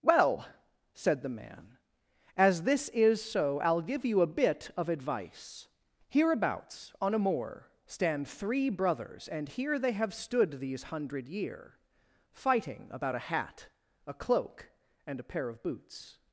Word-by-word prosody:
"Well!" 330 +2 +6 0.5
said - - +1
the - - -5
man, - - -12 0.6
"as 190 -3 +7
this 280 +4 +2
is 220 -1 +5
so, 150 -11 0
I'll 165 +1 +3
give 265 - -4
you 210 -6 +4
a 170 - +6
bit 155 -1 +1
of 175 -1 -2
advice. 155 -6 -5 0.4
Hereabouts, 320 +3 +1
on 195 +1 +2
a 220 - +3
moor, 195 -2 -1 0.2
stand 155 -6 -1
three 245 - -1
brothers, 185 -6 -2
and 150 -3 -6
here 275 - -2
they 255 -2 +1
have 220 -1 -1
stood 220 - +1
these 130 -1 -6
hundred 145 -5 -6
year, 210 - -8 0.5
fighting 260 -4 0
about - - -3
a - - -2
hat, - - -4 0.4
a - - -9
cloak, - - -1 0.4
and 140 -3 -6
a - - -9
pair 120 - -4
of 115 0 -13
boots. - - -9
195 Hz, 150 wpm, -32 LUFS, 150-250 Hz, 0.6 s, as